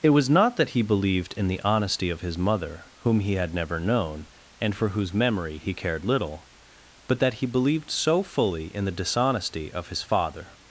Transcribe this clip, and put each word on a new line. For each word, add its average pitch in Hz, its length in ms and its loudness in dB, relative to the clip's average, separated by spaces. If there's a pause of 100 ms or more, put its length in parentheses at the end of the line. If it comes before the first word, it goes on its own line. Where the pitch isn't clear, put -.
It 156 60 6
was 143 200 6
not 208 260 6
that 143 140 2
he 123 120 0
believed 98 540 2
in 101 120 0
the 92 140 0
honesty 101 480 0
of 85 120 -4
his 85 160 -4
mother, 87 480 -2 (140)
whom 113 200 2
he 101 160 0
had 87 180 -2
never 85 260 -2
known, 82 480 -2 (320)
and 107 160 -2
for 110 140 0
whose 95 240 -2
memory 95 460 0
he 92 160 -4
cared 82 300 -4
little, 98 400 -2 (600)
but 127 140 0
that 127 160 2
he 131 100 -2
believed 131 460 0
so 170 320 2
fully 90 500 -2
in 101 120 -2
the 98 60 0
dishonesty 92 800 -2
of 87 180 -8
his 92 120 -6
father. 82 520 -2 (160)